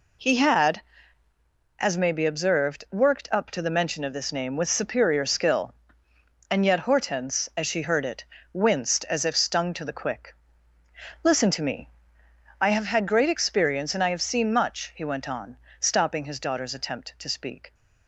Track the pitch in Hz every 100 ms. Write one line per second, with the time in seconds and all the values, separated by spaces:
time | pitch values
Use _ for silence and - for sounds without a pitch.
0 | _ _ 254 247 285 190 151 170 _ -
1 | _ _ _ _ _ _ _ _ 202 175
2 | 180 160 156 151 180 165 143 143 - 196
3 | 277 269 - 208 - - 165 165 175 156
4 | 139 135 - 143 127 139 170 - 208 247
5 | 202 147 135 - 165 123 90 _ _ _
6 | _ _ _ _ _ 196 196 180 208 277
7 | - 135 127 - - - 156 170 156 160
8 | 131 - - - _ 180 220 156 - -
9 | - 160 160 - - 175 175 165 151 -
10 | 147 110 - _ _ _ _ _ _ -
11 | - - 330 311 208 - 147 110 - _
12 | _ _ _ _ _ - 196 214 202 226
13 | 196 214 294 330 - 208 156 139 147 190
14 | 180 180 - 247 220 233 160 - - -
15 | 151 139 143 127 107 123 - - - 208
16 | 160 160 143 139 151 127 127 131 - 123
17 | - _ - - 135 - - _ _ _